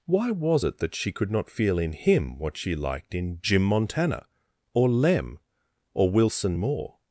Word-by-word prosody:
Why 195 Hz, +7 st, +1 dB
was 160 Hz, -, +1 dB
it -, -, -2 dB
that -, -, -4 dB
she -, -, -3 dB
could 105 Hz, -1 st, -3 dB
not 110 Hz, -1 st, -2 dB
feel 100 Hz, -6 st, +1 dB
in 80 Hz, -2 st, -2 dB
him 65 Hz, -4 st, +2 dB
what 75 Hz, 0 st, -6 dB
she 90 Hz, -3 st, -3 dB
liked 70 Hz, +1 st, -6 dB
in 90 Hz, -1 st, -5 dB
Jim 100 Hz, -1 st, +3 dB
Montana 110 Hz, -, 0 dB, 0.5 s
or 125 Hz, +1 st, +4 dB
Lem 125 Hz, -, +2 dB, 0.5 s
or 95 Hz, -1 st, +3 dB
Wilson 100 Hz, -4 st, +2 dB
Moore? 85 Hz, -, -3 dB
100 Hz, 175 wpm, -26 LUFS, 85-125 Hz, 0.5 s, or